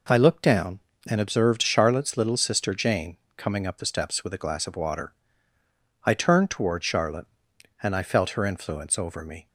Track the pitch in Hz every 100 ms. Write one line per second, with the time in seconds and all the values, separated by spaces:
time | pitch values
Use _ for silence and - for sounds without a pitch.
0 | - 120 143 - - 101 90 95 _ _
1 | - 107 101 117 117 113 - - 110 127
2 | 147 - 113 120 - 107 - 95 120 101
3 | 82 85 _ - 107 101 95 - - -
4 | 78 - 87 - 82 78 - 90 80 76
5 | - _ _ _ _ _ _ _ _ _
6 | - 110 - 175 196 - 95 87 - 92
7 | 80 76 - _ _ _ _ _ 104 95
8 | 90 110 92 - 101 92 - 76 73 -
9 | 87 82 80 80 _